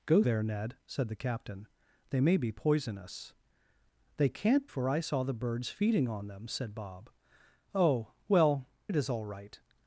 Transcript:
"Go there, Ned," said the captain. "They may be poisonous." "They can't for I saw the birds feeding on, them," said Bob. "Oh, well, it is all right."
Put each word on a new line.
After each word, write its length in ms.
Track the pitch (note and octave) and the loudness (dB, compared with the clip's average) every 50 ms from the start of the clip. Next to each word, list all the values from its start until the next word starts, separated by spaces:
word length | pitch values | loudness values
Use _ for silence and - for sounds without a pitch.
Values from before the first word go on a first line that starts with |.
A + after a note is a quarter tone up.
| _ | _
"Go 180 | - D#3 G3+ | 4 4 6
there, 220 | G#3+ B2 A2+ A2 G#2+ | 6 4 2 2 0
Ned," 320 | G#2+ G#2+ G#2 G#2+ A#2 - _ _ | -2 -2 -4 -6 -6 -8 _ _
said 200 | - - - B2 | -8 -4 -4 -4
the 80 | G#2+ G#2+ | -4 -4
captain. 520 | _ - B2+ A#2 A2+ _ - G2+ G2 G#2+ _ _ _ _ _ _ _ _ _ | _ -4 -4 -4 -4 _ -10 -12 -12 -14 _ _ _ _ _ _ _ _ _
"They 100 | - C3 | 0 2
may 180 | C3 D#3+ F#3 | 4 4 4
be 140 | F3 B2+ A2+ | 2 0 -2
poisonous." 840 | G#2 - - D3+ D3+ D3+ - A#2 G#2 F#2+ F#2 F2 - - - - _ _ _ _ _ _ _ _ _ _ _ _ _ _ _ _ _ | -4 -2 0 2 2 2 0 -6 -8 -8 -10 -14 -14 -16 -16 -18 _ _ _ _ _ _ _ _ _ _ _ _ _ _ _ _ _
"They 120 | - D3 C3+ | 0 0 0
can't 380 | - - - G#3+ C4 C#4+ C#4 | 0 0 2 2 2 2 0
for 240 | - - C3+ B2 C3 | -2 -4 -2 -2 0
I 120 | C#3 E3 | 0 -2
saw 220 | E3 - D3+ C3 C3 | -2 -2 -2 -2 -2
the 100 | C3 B2 | -2 -4
birds 360 | A2 B2+ A#2+ A#2 A#2+ B2 - | -4 -4 -4 -4 -4 -6 -8
feeding 400 | - - G#3 A3 A3+ F#3 C3 A#2 | -4 0 0 2 2 2 2 0
on, 180 | A2 G2+ G#2 | -2 -6 -8
them," 200 | G2+ G2 G2 G#2+ | -10 -10 -12 -12
said 260 | - - - C3 G#2+ G#2 | -10 -8 -8 -8 -8 -8
Bob. 340 | A2+ G#2 F#2+ F#2 F#2 G#2+ - _ _ _ _ _ _ _ _ _ _ _ _ - | -10 -10 -10 -12 -14 -16 -20 _ _ _ _ _ _ _ _ _ _ _ _ 0
"Oh, 380 | G3 F3+ D#3+ C3+ A#2 A2 - _ _ _ - | 2 4 4 4 2 -2 -8 _ _ _ 2
well, 380 | G3+ F3+ D#3+ D3+ C#3+ C#3 B2+ _ _ _ _ | 4 6 6 6 4 0 -4 _ _ _ _
it 100 | - F#3 | -2 -2
is 140 | D3+ B2 - | -2 0 0
all 160 | B2+ A2+ G#2+ | -4 -4 -4
right." 340 | G#2 G2+ G2 G2+ G#2 - - _ _ _ _ _ | -8 -10 -10 -12 -16 -18 -20 _ _ _ _ _